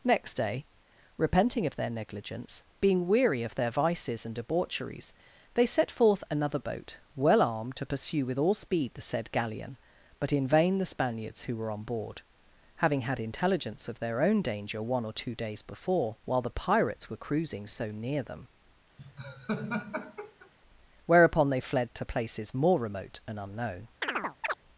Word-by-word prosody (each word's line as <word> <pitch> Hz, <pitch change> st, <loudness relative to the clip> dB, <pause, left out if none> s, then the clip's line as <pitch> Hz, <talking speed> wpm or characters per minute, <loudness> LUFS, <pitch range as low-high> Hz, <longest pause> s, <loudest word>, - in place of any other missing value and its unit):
Next -, -, +3 dB
day, -, -, -2 dB, 0.5 s
repenting 185 Hz, +9 st, +3 dB
of -, -, -6 dB
their -, -, -3 dB
negligence, 110 Hz, -3 st, -4 dB, 0.2 s
being 185 Hz, -3 st, +4 dB
weary 200 Hz, -, +4 dB
of 115 Hz, -, -6 dB
their 120 Hz, -2 st, 0 dB
vices 145 Hz, -4 st, +1 dB
and 115 Hz, -, -7 dB
debaucheries, 135 Hz, +10 st, -3 dB, 0.4 s
they 240 Hz, +1 st, +5 dB
set 315 Hz, +6 st, +3 dB
forth 215 Hz, -5 st, +4 dB
another 150 Hz, -1 st, 0 dB
boat, -, -, -9 dB, 0.2 s
well -, -, +6 dB
armed, 115 Hz, +3 st, -1 dB
to 140 Hz, -, -5 dB
pursue 140 Hz, 0 st, +2 dB
with 130 Hz, +1 st, -4 dB
all 170 Hz, +8 st, +4 dB
speed 165 Hz, -, -1 dB
the -, -, -12 dB
said -, -, -2 dB
galleon; 115 Hz, +3 st, -3 dB, 0.4 s
but 145 Hz, 0 st, -2 dB
in 140 Hz, -2 st, +2 dB
vain, 165 Hz, +6 st, +5 dB
the 190 Hz, -, 0 dB
Spaniards 115 Hz, -8 st, -1 dB
who 120 Hz, -3 st, -5 dB
were 110 Hz, -1 st, -4 dB
on 105 Hz, 0 st, -7 dB
board 110 Hz, -2 st, -7 dB, 0.6 s
having 145 Hz, -5 st, +2 dB
had 130 Hz, 0 st, -3 dB
intelligence 115 Hz, -, -1 dB
of 115 Hz, -, -10 dB
their 115 Hz, +4 st, -2 dB
own 205 Hz, +4 st, +4 dB
danger 105 Hz, -, -5 dB
one 125 Hz, +1 st, -1 dB
or 110 Hz, -, -7 dB
two 120 Hz, +1 st, -4 dB
days 110 Hz, -2 st, -5 dB
before, 115 Hz, -, -2 dB
while 125 Hz, +1 st, +1 dB
the 120 Hz, -1 st, -4 dB
pirates -, -, +1 dB
were -, -, -8 dB
cruising 145 Hz, -10 st, -2 dB
so 110 Hz, +1 st, +4 dB
near 125 Hz, +6 st, -4 dB
them; -, -, -14 dB, 2.6 s
whereupon 165 Hz, -3 st, +8 dB
they 130 Hz, -2 st, +1 dB
fled 125 Hz, -3 st, -2 dB
to -, -, -4 dB
places 115 Hz, -4 st, 0 dB
more 170 Hz, +8 st, +4 dB
remote 100 Hz, -4 st, -6 dB
and 110 Hz, -2 st, -8 dB
unknown. 105 Hz, +1 st, -7 dB
125 Hz, 160 wpm, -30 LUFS, 110-160 Hz, 2.6 s, whereupon